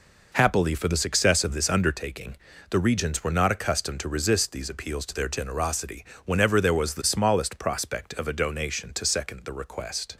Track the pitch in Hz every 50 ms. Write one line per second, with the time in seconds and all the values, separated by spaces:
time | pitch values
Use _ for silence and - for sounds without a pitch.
0 | _ - _ - _ _ - - 127 123 - 101 87 82 80 - - 87 85 80
1 | - - - - - 98 87 - - 76 71 73 73 - 90 95 90 82 73 -
2 | - 71 71 - - - - _ - - - - - _ - 95 87 117 120 104
3 | - 80 76 - - 80 82 90 90 95 104 - - - 78 - - - 69 69
4 | - 76 73 76 78 104 113 98 - - - 67 65 67 67 67 - 78 73 71
5 | 71 - - 76 69 65 - - 71 65 67 76 80 82 - - - 80 - -
6 | - - - - _ - 90 95 101 107 104 104 92 87 85 80 76 76 - -
7 | - - - 107 104 110 107 87 67 - - - - 82 - - - - - 60
8 | - - - - 80 78 73 80 80 76 76 78 78 76 71 - - - 67 -
9 | - - - 82 73 - - 65 - 69 67 67 67 - - - 62 - - -
10 | - - -